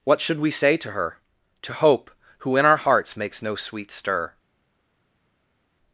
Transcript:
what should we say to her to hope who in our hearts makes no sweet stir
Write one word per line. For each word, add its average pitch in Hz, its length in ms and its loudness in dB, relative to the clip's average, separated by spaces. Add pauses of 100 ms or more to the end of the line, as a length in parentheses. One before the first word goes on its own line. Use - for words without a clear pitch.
what 143 180 2
should 160 180 -2
we 151 120 0
say 147 260 2
to 120 140 -10
her 90 260 -6 (460)
to 139 100 -12
hope 143 360 2 (300)
who 131 180 -2
in 143 80 2
our 151 120 6
hearts 123 380 0
makes 104 260 -8
no 107 140 -4
sweet 104 360 -10
stir 90 420 -4 (1600)